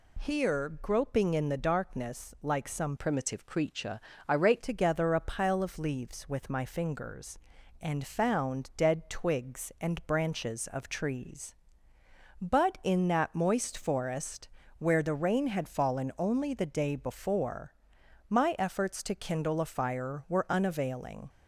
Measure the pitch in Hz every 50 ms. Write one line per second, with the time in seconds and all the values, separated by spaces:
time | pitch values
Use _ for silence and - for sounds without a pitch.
0 | - - - - - - 294 294 277 196 147 139 139 151 165 - - - 208 226
1 | 277 - - 226 202 180 165 156 151 147 143 135 135 160 170 185 190 - - 127
2 | 123 117 123 - - - - - - 143 147 143 120 - - - 165 147 143 -
3 | - 160 147 135 - - 110 98 - - - 170 151 - _ - - 107 104 113
4 | - - - - - - 143 147 170 208 247 - - - 226 - 185 165 160 175
5 | 165 165 160 165 - - - - 190 190 190 190 190 175 - - 156 156 143 131
6 | 120 - - - - - 139 131 - - 139 131 127 - - 170 170 165 147 -
7 | - 113 104 - - - - - - - - - - - - - - 156 147 143
8 | 139 - - - 220 247 226 165 135 131 131 135 131 - - - 160 156 165 165
9 | - - - - - 175 156 127 123 131 127 - - - - - - 170 170 -
10 | - - 151 156 160 160 156 - - 117 113 117 - - - 135 - - - -
11 | 160 147 131 123 - - - - - - - - _ - - - - - - -
12 | - - - - - - - - 185 175 - 277 339 381 370 - - 190 185 180
13 | 180 180 170 165 156 - - 160 170 180 214 247 - - - - - 165 143 127
14 | 127 127 127 143 - - - - - - - - - - - - 156 165 165 160
15 | 151 160 151 143 165 180 214 262 285 269 196 196 151 - - - 139 135 127 135
16 | 131 135 - - 170 202 240 262 294 294 269 - 190 151 - 156 147 143 143 135
17 | - 127 - - - 190 202 196 139 120 - - - - _ _ _ _ - -
18 | - - - - - - 202 233 277 339 330 - 190 185 - - 196 190 - -
19 | - - 196 - - - 170 160 151 156 156 160 160 - - - 127 123 127 127
20 | 127 131 139 147 135 - 170 185 - - - 185 190 190 165 147 135 127 127 123
21 | - - 52 - - 143 - - -